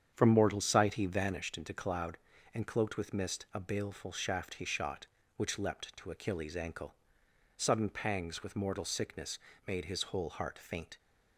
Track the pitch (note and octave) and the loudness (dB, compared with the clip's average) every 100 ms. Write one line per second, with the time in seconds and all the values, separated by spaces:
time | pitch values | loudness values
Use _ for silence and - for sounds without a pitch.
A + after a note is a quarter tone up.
0 | _ - A#2+ A2+ G#2+ G2+ - A2 G#2 - | _ 6 8 10 8 4 4 6 6 2
1 | F#2+ F#2+ G2 F2 - - D#2 F#2+ G2 F2 | 0 0 0 -2 -6 -8 -10 -6 -2 -2
2 | E2+ E2+ _ - - A#2 G#2 A#2+ A2 - | -4 -8 _ -20 -10 -6 -2 0 0 0
3 | G2+ G2+ F#2+ - - G#2 F2+ G2+ G2+ G2 | -4 -2 -2 -4 -6 -8 -4 -2 -2 -6
4 | G2 - - F#2 - - F2+ - D2+ C#2 | -8 -4 -2 -2 -4 -8 -4 -2 -2 -6
5 | - _ _ - G#2 - F#2+ - - - | -16 _ _ -4 -4 0 -2 -2 -10 -12
6 | F#2 D#2+ - F2+ D#2 E2+ E2 - D2+ _ | -10 -6 -2 -2 -4 -4 -6 -8 -12 _
7 | _ _ _ _ _ - - A2+ G#2 - | _ _ _ _ _ -2 4 4 4 0
8 | A2 G2 E2+ - F#2+ G2+ G2 F#2+ E2+ - | -2 0 -2 -6 -6 -2 0 -2 -2 -2
9 | G#2+ - C#2+ - - - - F#2 E2 F2+ | -4 -6 -10 -10 -14 -14 -4 -4 -2 -4
10 | - G2 D#2+ - E2+ - - F2 D#2 - | -2 -2 -4 -4 -6 -6 -8 -8 -8 -18
11 | _ _ _ | _ _ _